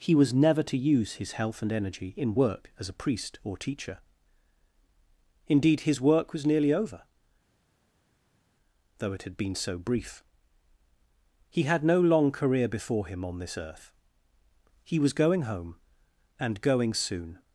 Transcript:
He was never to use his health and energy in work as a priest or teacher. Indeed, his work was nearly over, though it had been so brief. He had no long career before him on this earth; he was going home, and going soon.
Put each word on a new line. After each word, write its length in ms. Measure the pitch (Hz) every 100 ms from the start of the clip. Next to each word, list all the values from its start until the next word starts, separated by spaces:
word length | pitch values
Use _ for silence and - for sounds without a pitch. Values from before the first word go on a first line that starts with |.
He 140 | -
was 180 | 156 131
never 300 | 127 156 156
to 140 | 147 135
use 360 | 139 139 104
his 200 | - 101
health 280 | - 113 113
and 100 | 110
energy 440 | 110 98 - 92 -
in 160 | 123
work 400 | 107 123 - - -
as 80 | 92
a 60 |
priest 440 | - - 110 - -
or 140 | 107 92
teacher. 420 | - 143 - 92 _ _ _ _ _ _ _ _ _ _ _ _ _ _ -
Indeed, 360 | 147 160 156
his 180 | 160 131
work 320 | 135 160 -
was 140 | 160 147
nearly 260 | 151 147
over, 300 | 160 214 87 _ _ _ _ _ _ _ _ _ _ _ _ _ _ _ _ _ _ _ _
though 160 | 104
it 80 | 95
had 120 | 98
been 200 | 90 98
so 240 | 92 - 90
brief. 440 | 90 123 - - _ _ _ _ _ _ _ _ _ _ _ _ _
He 140 | -
had 200 | 139 170
no 200 | 151 180
long 300 | 175 160 143
career 360 | - 139 131 120
before 380 | 107 - 113 92
him 180 | 90
on 140 | 92 87
this 180 | 87 -
earth; 360 | 80 - - _ _ _ _ _ _ _ _ _
he 140 | - 165
was 160 | 143
going 280 | - 156 185
home, 340 | 117 98 85 85 _ _ _ _ _ _
and 220 | 123 101
going 320 | 143 127 117
soon. 460 | 107 - 92 82 85 _